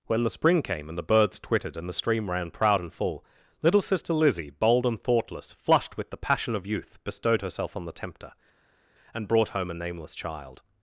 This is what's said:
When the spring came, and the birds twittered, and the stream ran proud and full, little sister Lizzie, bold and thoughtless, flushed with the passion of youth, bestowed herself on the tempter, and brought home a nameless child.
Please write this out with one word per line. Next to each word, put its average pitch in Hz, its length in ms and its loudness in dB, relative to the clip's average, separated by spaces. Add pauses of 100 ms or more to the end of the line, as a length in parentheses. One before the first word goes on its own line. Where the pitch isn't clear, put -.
When 117 160 2
the 117 60 2
spring 165 320 2
came, 76 280 -6
and 85 80 -4
the 85 60 -4
birds 107 360 4
twittered, 98 380 -2
and 85 100 -6
the 90 60 -4
stream 113 360 -2
ran 90 220 -2
proud 104 300 2
and 87 140 -6
full, 87 320 -4 (380)
little 175 180 4
sister 180 320 -2
Lizzie, 110 380 2
bold 120 360 4
and 117 140 0
thoughtless, 110 520 0
flushed - 440 0
with 104 140 -6
the - 60 -10
passion - 380 -2
of 95 120 -4
youth, 101 380 -6
bestowed 113 360 0
herself 92 340 -6
on 90 100 -6
the - 80 -8
tempter, - 400 -12 (800)
and 110 140 -6
brought 113 220 4
home 92 200 -2
a 85 100 -6
nameless 85 340 -6
child. 73 480 -8 (200)